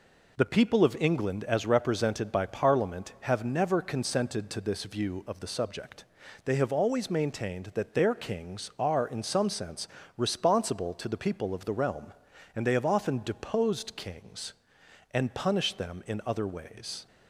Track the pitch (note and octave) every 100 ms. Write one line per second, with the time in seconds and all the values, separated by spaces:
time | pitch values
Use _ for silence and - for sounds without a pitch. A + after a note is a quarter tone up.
0 | _ _ _ - C3 G#3 A#3 A3+ C#3+ A#2
1 | D#3 D#3+ G2+ G2 A2 A2+ G#2 A#2+ - G#2
2 | A2 G#2 G#2 G2 F#2+ - C3+ C#3 G2 F2
3 | - - - A#2+ A#2+ C#3+ F#3 F3+ - C3+
4 | A#2+ C3 A#2+ A2 G2+ A2+ G2+ F#2+ G2+ G#2
5 | G2+ F#2 - G2+ F#2 - G#2+ E2 - -
6 | - _ - - - C3+ C3 C#3 G#3+ C4
7 | G#3 E3 D3 - G#2 F2+ F#2 A2 G#2 -
8 | G3 A#3+ - F2+ E2+ G2 - - C3+ D#3
9 | A#2+ A2+ G#2 F#3+ G#3 - F2 D#2+ - -
10 | - - A#2+ - E3 G#3+ A3 G2+ F2 F2+
11 | A#2 A2 G3 G#3+ G2 F#2 A2+ G#2 C#3 F2
12 | - - _ - - - A#2+ B2 C#3+ G3+
13 | - C3 A2 G#2+ - A3 A3+ F3+ - -
14 | G#2 E2 - - - - _ _ - -
15 | _ B2+ B2+ - F#3+ G3+ - - F2 F2+
16 | - G#2 A#2 G#2+ G2+ F2+ D#2 - - -
17 | - _